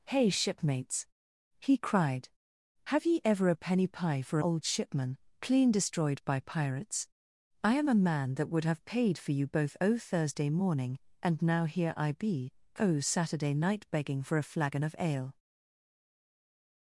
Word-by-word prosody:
"Hey, 260 -5 +4
shipmates!" 160 -8 0 0.5
he 275 -1 +4
cried. 145 - 0 0.6
"Have 300 +3 +1
ye 335 0 +3
ever 205 -4 +4
a 175 - +4
penny 185 +3 +1
pie 160 -6 -2
for 140 +5 -1
old 165 -2 0
shipman, 135 - -1 0.2
clean 260 -1 +5
destroyed 160 -8 0
by 135 -1 0
pirates? 145 +6 -3 0.6
I 210 +3 +5
am 300 +1 +2
a 215 -7 +5
man 140 -6 0
that 150 -1 -2
would 160 -1 0
have 165 -1 -1
paid 215 - +1
for 155 - -4
you 140 -1 0
both 150 -1 -1
o' 220 +5 +4
Thursday 155 -9 -1
morning; 150 -7 0 0.2
and 175 -3 0
now 165 0 +3
here 165 +1 -1
I 150 -1 0
be, 150 -8 -3 0.3
o' 175 -9 +3
Saturday 155 -1 0
night, 190 +8 0
begging 145 -3 -2
for 155 +4 -1
a 150 - 0
flagon 145 0 -2
of 155 - -4
ale! 135 -6 -2
160 Hz, 160 wpm, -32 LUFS, 145-195 Hz, 0.6 s, clean